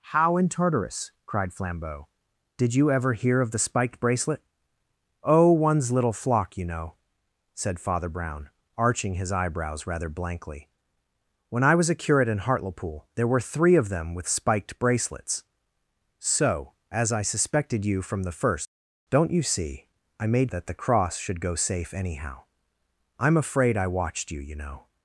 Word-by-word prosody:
"How 165 Hz, +3 st, +3 dB
in 180 Hz, 0 st, +3 dB
Tartarus," 170 Hz, -1 st, -1 dB
cried 95 Hz, -3 st, -3 dB
Flambeau, 85 Hz, -6 st, -8 dB, 0.5 s
"did 120 Hz, -1 st, +1 dB
you 145 Hz, +3 st, +5 dB
ever 130 Hz, -1 st, +2 dB
hear 125 Hz, +4 st, +2 dB
of 125 Hz, -4 st, 0 dB
the 115 Hz, -, -3 dB
spiked 120 Hz, +3 st, +1 dB
bracelet?" 125 Hz, +4 st, 0 dB, 0.8 s
"Oh, 165 Hz, +3 st, +8 dB
one's 155 Hz, -5 st, +4 dB
little 125 Hz, -2 st, +2 dB
flock, 105 Hz, -3 st, 0 dB
you 90 Hz, -, -5 dB
know!" 80 Hz, -1 st, -8 dB, 0.6 s
said 90 Hz, -, -4 dB
Father 90 Hz, -1 st, -3 dB
Brown, 80 Hz, -4 st, -8 dB, 0.3 s
arching 115 Hz, -4 st, +1 dB
his 95 Hz, +1 st, -5 dB
eyebrows 85 Hz, -5 st, -4 dB
rather 85 Hz, -2 st, -5 dB
blankly. 80 Hz, -3 st, -9 dB, 0.8 s
"When 120 Hz, +3 st, 0 dB
I 155 Hz, +4 st, +8 dB
was 175 Hz, 0 st, +4 dB
a 170 Hz, -, +2 dB
curate 140 Hz, -6 st, +3 dB
in 110 Hz, -2 st, -1 dB
Hartlepool, 95 Hz, -, -4 dB
there 120 Hz, 0 st, +1 dB
were 130 Hz, +2 st, +3 dB
three 170 Hz, +10 st, +4 dB
of 145 Hz, -12 st, +3 dB
them 85 Hz, -4 st, -6 dB
with 90 Hz, -3 st, -9 dB
spiked 105 Hz, -, 0 dB
bracelets. 125 Hz, -1 st, 0 dB, 0.8 s
So, -, -, +1 dB, 0.2 s
as 115 Hz, +2 st, +1 dB
I 115 Hz, -3 st, 0 dB
suspected 115 Hz, +2 st, 0 dB
you 100 Hz, -2 st, 0 dB
from 95 Hz, +2 st, -5 dB
the 90 Hz, -, -5 dB
first, 80 Hz, -, -1 dB, 0.4 s
don't 165 Hz, -, +4 dB
you 175 Hz, -1 st, +2 dB
see, 80 Hz, -, -3 dB, 0.3 s
I 110 Hz, -, -2 dB
made 125 Hz, +2 st, +2 dB
that 90 Hz, -7 st, -7 dB
the -, -, -7 dB
cross -, -, +1 dB
should 95 Hz, -4 st, -6 dB
go 90 Hz, -1 st, -3 dB
safe, 85 Hz, +1 st, -1 dB
anyhow. 80 Hz, -7 st, -8 dB, 0.7 s
I'm 155 Hz, +6 st, +4 dB
afraid 130 Hz, -6 st, +2 dB
I 95 Hz, -, 0 dB
watched 90 Hz, -2 st, -3 dB
you, -, -, -8 dB
you 75 Hz, +2 st, -13 dB
know. 70 Hz, -2 st, -13 dB
105 Hz, 165 wpm, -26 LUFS, 85-130 Hz, 0.8 s, Oh